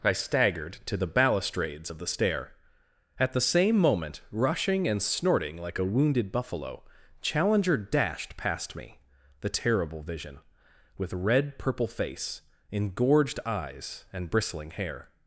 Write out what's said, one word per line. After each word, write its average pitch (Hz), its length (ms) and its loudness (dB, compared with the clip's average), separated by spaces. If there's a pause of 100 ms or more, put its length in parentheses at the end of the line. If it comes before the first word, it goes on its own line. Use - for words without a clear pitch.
I 101 100 4
staggered 92 720 0
to 101 120 -2
the 90 100 2
balustrades 87 840 0
of 80 80 -8
the 85 100 -6
stair. 82 460 -2 (640)
At 131 160 0
the 127 80 2
same 202 360 4
moment, 95 440 2 (100)
rushing 160 560 0
and 104 140 0
snorting 85 560 0
like 87 200 -6
a - 60 2
wounded 120 480 2
buffalo, 73 520 -6 (380)
Challenger 180 540 2
dashed 107 600 -2
past - 380 -4
me, - 240 -12 (420)
the 101 80 -2
terrible 82 520 0
vision, 78 380 -8 (580)
with 92 140 -4
red 120 460 2
purple 123 300 0
face, - 540 -6 (280)
engorged 123 760 2
eyes, 73 680 -8
and 90 180 -6
bristling 80 400 -2
hair. 78 400 -6 (160)